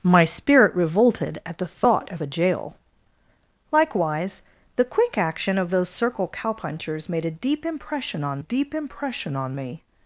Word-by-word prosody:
My 180 -2 +8
spirit 215 - +6
revolted 200 +7 +2
at 165 0 -9
the 180 - -3
thought 225 +4 +2
of 170 -4 -6
a 155 - -3
jail. 170 +6 -1 1.0
Likewise, 190 - +1 0.3
the 250 - +4
quick 460 - 0
action 190 +2 0
of 185 -1 -1
those 180 -1 +1
Circle 200 -2 -1
cowpunchers 160 -6 -5
made 165 -2 -2
a 165 - -1
deep 275 - -3
impression 295 - -5
on 140 -1 -4
deep 265 - -3
impression 275 - -5
on 135 -1 -4
me. 135 +2 -8
180 Hz, 155 wpm, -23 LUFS, 160-245 Hz, 1.0 s, My